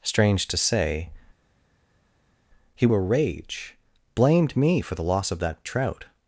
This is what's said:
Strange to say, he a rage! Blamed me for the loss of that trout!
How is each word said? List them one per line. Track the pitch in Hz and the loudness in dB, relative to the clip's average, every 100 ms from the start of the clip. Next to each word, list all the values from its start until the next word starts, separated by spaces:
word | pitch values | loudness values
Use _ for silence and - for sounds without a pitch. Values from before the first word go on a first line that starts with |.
Strange | - - 104 98 - | -2 2 4 2 -2
to | - | -4
say, | - 113 78 78 - - _ _ _ _ _ _ _ _ _ _ _ _ _ _ _ | -2 0 -2 -4 -8 -18 _ _ _ _ _ _ _ _ _ _ _ _ _ _ _
he | - 120 | 0 2
a | 107 | 2
rage! | 92 127 135 73 - - - _ _ _ _ | 2 0 0 -4 -12 -14 -14 _ _ _ _
Blamed | - 131 170 160 | 2 4 4 2
me | 127 147 170 | 2 2 0
for | - 85 | -4 -6
the | |
loss | 82 92 98 | -2 -2 -2
of | 87 | -4
that | 82 85 - | -4 -6 -8
trout! | 123 127 - - _ | -4 -4 -6 -18 _